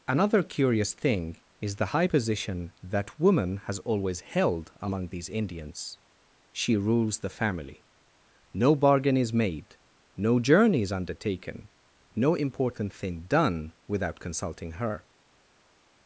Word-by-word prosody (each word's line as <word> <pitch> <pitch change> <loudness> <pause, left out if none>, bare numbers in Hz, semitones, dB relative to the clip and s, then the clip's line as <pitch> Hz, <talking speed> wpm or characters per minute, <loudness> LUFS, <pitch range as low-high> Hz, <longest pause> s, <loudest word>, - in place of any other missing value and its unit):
Another 195 - +4
curious 115 - +1
thing 90 - -1 0.2
is 100 -2 -4
the 145 - -1
high 170 +4 +4
position 110 - -1
that 100 +7 -4
woman 125 - +3
has 100 -1 -4
always 95 -4 -2
held 90 - -1
among 95 -3 -4
these 85 -2 -8
Indians. 85 -9 -7 0.5
She 115 - +1
rules 110 +1 +1
the 100 - -5
family. 85 -9 -4 0.7
No 145 +6 +5
bargain 140 -2 +5
is 120 -3 +1
made, 100 -10 -1 0.4
no 115 +6 +3
journey 155 - +6
is 100 -1 -2
undertaken, 95 +1 -6 0.5
no 155 +6 +4
important 125 - -2
thing 90 -5 -8
done 80 -3 +2
without 100 -1 -3
consulting 85 -1 -7
her. 110 +2 -5
105 Hz, 125 wpm, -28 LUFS, 95-130 Hz, 0.7 s, journey